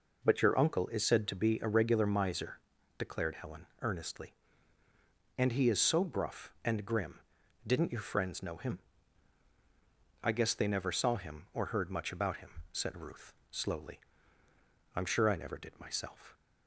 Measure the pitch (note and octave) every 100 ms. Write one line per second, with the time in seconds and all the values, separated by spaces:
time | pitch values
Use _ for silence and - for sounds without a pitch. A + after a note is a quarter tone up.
0 | _ _ A#2+ - G#2+ - D#3 - F#2 A2+
1 | - A2+ G#2 F#2 A2 A2 A2+ A2 A2 A2+
2 | G#2 G2+ F#2+ E2+ E2+ - _ _ _ _
3 | - - D#2+ D#2 D#2 D#2 D#2 _ A#2+ F2+
4 | D#2 - - _ _ _ _ _ _ _
5 | _ _ _ - B2+ A#2+ B2 G#2 - E3
6 | F#3+ G2+ D#2+ - - - A#2+ A2 G#2 A2+
7 | D#2+ - _ _ _ _ G#2+ B2 - A2+
8 | - - F#2 F2+ F#2 E2+ B2+ F3 _ _
9 | _ _ _ _ _ _ _ _ _ _
10 | _ _ A2+ A2 A2 - G#2 G2+ F2+ -
11 | B2+ A#2+ D#2+ D#2 F2 - G2+ A2 F2+ F2+
12 | - F2 G2 - E2 - - - - E2+
13 | D2+ - - _ _ - - D#2+ D2+ -
14 | _ _ _ _ _ _ _ _ _ F2+
15 | F#2 - A2 F2+ C#2 - - - - -
16 | - - - - _ _